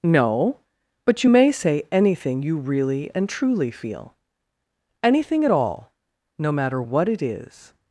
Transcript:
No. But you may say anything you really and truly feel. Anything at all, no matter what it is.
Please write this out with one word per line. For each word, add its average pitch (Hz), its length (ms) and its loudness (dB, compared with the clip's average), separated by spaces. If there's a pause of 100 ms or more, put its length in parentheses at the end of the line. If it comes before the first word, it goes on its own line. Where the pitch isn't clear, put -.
No. 147 540 2 (480)
But 233 180 2
you 254 60 6
may 247 240 6
say 151 400 -2
anything 180 520 0
you 156 140 -2
really 139 580 -2
and 190 140 -2
truly 214 420 -2
feel. 101 440 -12 (880)
Anything 302 420 2
at 285 60 2
all, 127 420 -2 (460)
no 151 140 -2
matter 131 300 -4
what 131 260 -2
it 220 140 -4
is. - 520 -10 (180)